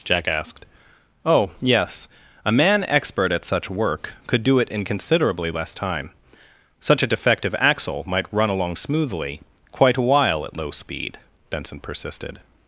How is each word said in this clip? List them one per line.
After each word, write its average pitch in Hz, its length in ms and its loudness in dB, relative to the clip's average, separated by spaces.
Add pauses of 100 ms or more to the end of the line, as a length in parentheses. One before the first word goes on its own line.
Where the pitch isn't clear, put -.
Jack 87 240 0
asked. 80 380 -4 (600)
"Oh, 131 340 4
yes; 117 480 0 (380)
a 107 60 4
man 185 340 4
expert - 460 0
at 85 140 0
such - 240 -2
work 92 440 -4 (140)
could 117 160 0
do 131 160 4
it 120 100 0
in 104 160 -4
considerably 98 680 0
less 80 220 -6
time." 82 380 -4 (680)
"Such - 240 2
a 131 40 0
defective 110 520 0
axle 87 480 0
might 92 240 0
run 107 180 2
along 90 280 -2
smoothly, 95 680 -4 (300)
quite 127 260 4
a 131 40 0
while 120 440 2
at - 120 -10
low 78 140 -4
speed?" - 480 -8 (320)
Benson 76 300 -8
persisted. - 580 -10 (280)